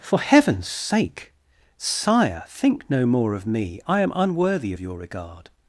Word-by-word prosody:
For - - 0
Heaven's 275 - +4
sake, - - -3 0.5
sire, 225 +2 +1
think 275 +1 -1
no 130 -3 +1
more 120 -4 +1
of 100 -1 -10
me; 110 -6 -4
I 195 +4 +1
am 195 - +1
unworthy 185 - 0
of 90 - -9
your 90 -1 -10
regard." 85 -1 -14
120 Hz, 160 wpm, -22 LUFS, -, 0.5 s, Heaven's